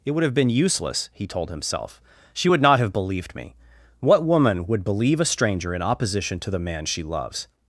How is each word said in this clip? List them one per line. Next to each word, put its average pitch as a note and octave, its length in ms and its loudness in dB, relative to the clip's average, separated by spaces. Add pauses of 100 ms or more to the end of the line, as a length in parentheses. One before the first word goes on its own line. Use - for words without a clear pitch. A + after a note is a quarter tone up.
"It C#3+ 60 -2
would D#3+ 120 0
have C#3+ 100 0
been B2+ 160 4
useless," A#2 640 0
he G2+ 140 -8
told F2 220 -4
himself. - 520 -8 (320)
"She - 160 0
would E3+ 140 4
not C#3+ 180 6
have A2 120 0
believed F#2+ 440 -4
me. - 200 -14 (440)
What D#3+ 240 4
woman B2+ 420 4
would G#2 180 -2
believe A2+ 360 0
a E3 60 0
stranger F2+ 480 -2
in F2 80 -4
opposition G2 580 -2
to G2+ 100 -8
the F#2+ 80 -2
man E2 280 -6
she E2 180 -6
loves D2+ 440 -8 (200)